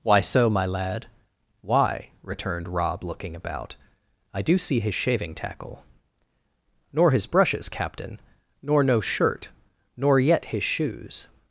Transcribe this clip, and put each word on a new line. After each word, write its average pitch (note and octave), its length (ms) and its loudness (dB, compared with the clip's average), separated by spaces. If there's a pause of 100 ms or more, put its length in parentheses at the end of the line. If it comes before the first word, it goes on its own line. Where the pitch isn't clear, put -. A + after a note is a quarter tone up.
"Why G#2 180 6
so, A#2+ 280 4
my F#2+ 160 2
lad?" F#2+ 420 -4 (540)
"Why," A#2+ 480 0 (140)
returned F2 440 -6
Rob, E2+ 360 -2
looking E2+ 320 -8
about, D2+ 400 -10 (580)
"I G2 80 -4
do D3 160 4
see C#3 220 2
his G#2 160 -2
shaving G2+ 400 -2
tackle. - 500 -12 (1040)
Nor D#3 200 4
his B2+ 160 2
brushes, - 420 0
Captain. - 500 -8 (440)
Nor C#3+ 200 2
no B2 180 4
shirt. - 480 -2 (460)
Nor C3+ 240 4
yet C#3+ 260 4
his G#2 180 -4
shoes." - 640 -6 (240)